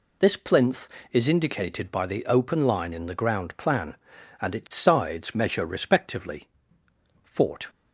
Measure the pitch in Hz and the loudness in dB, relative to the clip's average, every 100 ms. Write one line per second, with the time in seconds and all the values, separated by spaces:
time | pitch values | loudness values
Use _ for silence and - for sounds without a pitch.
0 | _ _ 180 - - 165 123 131 - - | _ _ 2 2 2 4 4 0 -14 -20
1 | - 123 120 170 156 - 90 - 95 95 | -2 0 2 2 0 -4 -6 -6 -6 -4
2 | 92 101 - 127 123 160 135 98 85 82 | -4 -4 2 2 2 0 2 0 -4 -8
3 | 85 90 113 104 87 - - 131 78 - | -8 -2 -2 -2 -6 -6 -2 -2 -4 -12
4 | _ - - - 98 107 - - - 156 | _ -20 -20 -8 -6 -6 -6 2 4 4
5 | 80 85 - 110 107 - 85 85 - 190 | 0 -6 -6 -2 -2 -2 -4 -6 0 0
6 | - 92 85 76 _ _ _ _ _ _ | 0 -10 -8 -14 _ _ _ _ _ _
7 | _ _ _ - 107 73 - _ _ | _ _ _ -2 -2 -2 -16 _ _